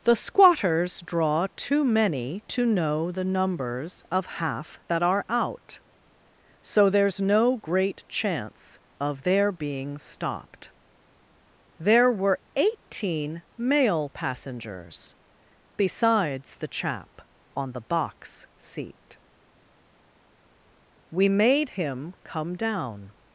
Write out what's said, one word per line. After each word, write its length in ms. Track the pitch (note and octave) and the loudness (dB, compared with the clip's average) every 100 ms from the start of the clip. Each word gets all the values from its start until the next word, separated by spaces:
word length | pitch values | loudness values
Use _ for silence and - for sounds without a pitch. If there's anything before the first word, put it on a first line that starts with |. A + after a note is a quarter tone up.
The 120 | - | 4
squatters 840 | A#3 - - F#4+ E4+ F#3+ D#3+ F3+ - | 2 2 8 8 8 2 0 0 -4
draw 440 | E3+ E3+ D#3 D#3 F#3+ | -4 0 2 2 -2
too 280 | - - D4 | -4 -2 0
many 560 | C#4 A3 G#3+ C#3 A#2+ F#3+ - | 2 2 2 0 -4 -6 -4
to 180 | - | 0
know 460 | A#3+ G3+ D#3+ D3+ E3+ | 2 2 2 0 -2
the 120 | F3+ | -2
numbers 760 | F#3 F#3+ F#3+ E3+ B2 B2 D#3+ - - | -2 0 0 0 -2 -4 -6 -10 -2
of 320 | F#3 F#3 - | -2 -2 -4
half 380 | E3 A#2+ C#3 - - | -4 -4 -8 -18 -4
that 160 | E3+ | 0
are 200 | F3 G3 - | 2 2 0
out, 500 | A#3 D#3 - - - _ _ _ _ _ _ _ _ | -2 -2 -6 -14 -20 _ _ _ _ _ _ _ _
so 300 | - G#3+ G3+ | 0 4 6
there's 320 | G3+ G3+ F#3+ | 6 2 0
no 360 | G3 G#3 A#3+ B3+ | 2 4 4 0
great 460 | D#3 F#3 F#3+ - - | -2 0 0 -4 -8
chance 720 | - G#3 D#3 G#2+ - - - _ _ | -4 -2 -2 -6 -10 -12 -12 _ _
of 220 | C#3+ C#3 | -4 -2
their 300 | F3+ G3 G3+ | 0 2 2
being 480 | F3+ D3 C#3 C#3 C#3+ | -2 -6 -4 -6 -8
stopped. 720 | - - D#3 G2 - - - _ _ _ _ _ _ _ _ _ _ _ | -10 -6 -4 -6 -10 -20 -20 _ _ _ _ _ _ _ _ _ _ _
There 340 | E3 A#3 B3 | 2 4 4
were 280 | G#3+ G3 F#3 _ | 2 0 0 _
eighteen 880 | - G4 A#4 _ - F#3+ D#3+ D3 E3 _ | 0 0 0 _ -6 -4 -2 -4 -8 _
male 540 | - A#3+ D4 B3 E3 D3 | -6 0 2 2 2 -2
passengers, 1040 | - D3+ B2+ C#3+ B2 A2+ F#2 E2+ - - _ _ _ _ _ _ - | -4 -6 -4 -8 -8 -8 -10 -12 -14 -14 _ _ _ _ _ _ -2
besides 800 | F#3+ - A3+ A3 D#3+ C3+ - | -2 2 2 4 2 -2 -8
the 120 | - D3+ | -10 -8
chap 540 | - E3 A2+ - - - _ _ | -4 -4 -6 -10 -20 -20 _ _
on 180 | - C3+ | -6 -4
the 140 | B2 A#2 | -6 -2
box 600 | E3+ A#2+ - - - - _ | 0 0 -6 -12 -12 -14 _
seat. 640 | - - A2 - _ - _ _ _ _ _ _ _ _ _ _ _ _ _ _ _ _ _ _ _ | -12 -10 -10 -14 _ -20 _ _ _ _ _ _ _ _ _ _ _ _ _ _ _ _ _ _ _
We 200 | E3 G3 | 2 2
made 520 | G3 A3+ C#4+ D4 - | 4 4 2 0 -4
him 340 | D3+ B2+ D#3 - | -4 -4 -8 -12
come 320 | - D#3+ D#3+ F3+ | -10 -6 -6 -4
down. 560 | A3 G#3 B2+ G2+ F#2+ - _ | -4 -2 -4 -8 -14 -20 _